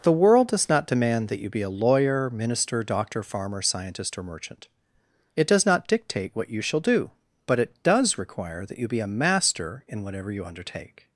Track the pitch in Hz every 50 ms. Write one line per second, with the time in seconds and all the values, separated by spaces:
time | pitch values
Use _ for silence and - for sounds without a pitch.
0 | - 175 160 160 185 208 226 254 254 240 226 190 - - 156 143 - - 135 123
1 | 120 117 117 113 110 101 110 - 101 101 - 110 101 95 95 98 110 120 131 135
2 | 139 135 135 135 135 127 120 110 113 117 120 - - - 123 117 110 107 107 101
3 | 107 - - 113 101 - - 101 98 98 101 98 92 - - 92 92 95 87 -
4 | 95 - - 98 92 90 82 78 - - - _ - _ _ _ _ _ _ _
5 | _ _ _ _ _ _ _ - 156 - 202 196 - 208 180 175 - - 214 226
6 | _ - - 107 95 90 _ 113 - - 113 107 - - - 156 160 240 247 190
7 | - - _ _ _ _ _ _ _ - 127 120 120 - _ _ _ 165 196 254
8 | 269 220 - - 95 - - - 92 85 82 85 95 - - - 123 110 123 113
9 | 104 101 101 113 143 175 190 190 - - - - 87 80 90 135 _ - - 107
10 | 101 98 98 98 95 101 104 101 90 87 85 90 90 - - 85 76 - _ -
11 | _ _ _